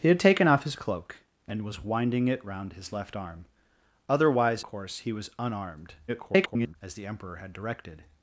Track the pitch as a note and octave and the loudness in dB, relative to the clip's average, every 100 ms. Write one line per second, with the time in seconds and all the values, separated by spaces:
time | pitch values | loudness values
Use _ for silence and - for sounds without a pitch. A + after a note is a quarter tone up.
0 | D#3+ F3 G3 F#3+ F3 C#3 D3+ - - F2+ | 6 8 6 8 6 6 2 -6 -4 -4
1 | - - _ _ - G#2 G#2 G2 G2+ A2+ | -6 -20 _ _ -10 -6 -6 -8 -4 0
2 | A#2+ B2 B2 B2+ G2+ G2 G2 F#2+ F#2+ G#2 | 2 2 0 0 -6 -8 -10 -12 -8 -8
3 | G2 G#2 F2+ E2 E2+ _ _ _ _ _ | -6 -8 -10 -12 -18 _ _ _ _ _
4 | - C#3+ D#3 B2 A#2 A2+ - G#2 F#2+ - | 0 4 6 6 4 2 -6 -10 -10 -8
5 | A#2 G#2+ G2+ - A#2+ G#2+ F#2 D#2 E2 - | -6 -6 -8 -6 -4 -4 -8 -12 -18 -16
6 | - A#2+ - F#3+ F#3+ A#2 A#2 - F#2+ - | -8 -8 2 2 2 -2 -4 -6 -14 -12
7 | G2+ G#2+ F#2 F2 F#2 F2+ A2 A2+ - D#2 | -10 -10 -10 -12 -14 -8 -8 -8 -12 -20
8 | D#2+ _ | -20 _